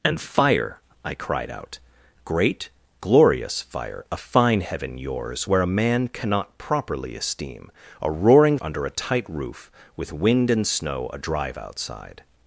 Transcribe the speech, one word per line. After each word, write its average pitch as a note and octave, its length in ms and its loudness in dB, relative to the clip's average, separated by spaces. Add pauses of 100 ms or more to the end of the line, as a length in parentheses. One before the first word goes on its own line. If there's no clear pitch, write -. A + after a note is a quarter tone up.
"And D#3 160 0
fire!" G#2+ 600 2 (260)
I D#2 80 -6
cried B1 380 -4
out. - 260 -14 (480)
"Great F#2 460 0 (300)
glorious F2 600 4
fire! G#1 500 -8
A - 60 -4
fine A#2+ 440 4
heaven D2 360 -6
yours B1+ 500 -6
where F#2+ 160 2
a F2+ 140 2
man A#2+ 320 0
cannot G2+ 500 -4
properly C2+ 600 -6
esteem A#1 520 -8 (320)
a - 80 -2
roaring C3 520 6
under C#2+ 240 -4
a C2+ 80 -6
tight - 340 -4
roof C#2+ 440 -8 (240)
with D#2+ 180 -6
wind A#2+ 380 4
and G#2+ 160 2
snow C2+ 440 -4
a D2 60 -10
drive C#2+ 400 -4
outside." G1+ 640 -12 (240)